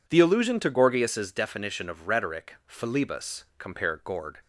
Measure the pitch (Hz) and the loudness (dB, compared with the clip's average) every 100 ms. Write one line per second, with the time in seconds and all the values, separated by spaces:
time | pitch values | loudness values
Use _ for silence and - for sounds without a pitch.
0 | _ 165 170 220 233 233 160 131 127 123 | _ 6 6 6 2 0 0 4 4 4
1 | 117 - 98 - 107 104 101 - 90 82 | 0 -2 -6 -4 -4 -4 -8 -6 -10 -8
2 | 82 110 95 80 - - _ - 117 135 | -2 -2 -2 -8 -12 -20 _ -10 -4 -2
3 | 120 71 - - - _ - 87 90 78 | -4 -6 -8 -12 -16 _ -14 -4 -4 -4
4 | - 90 78 - | -6 -8 -8 -14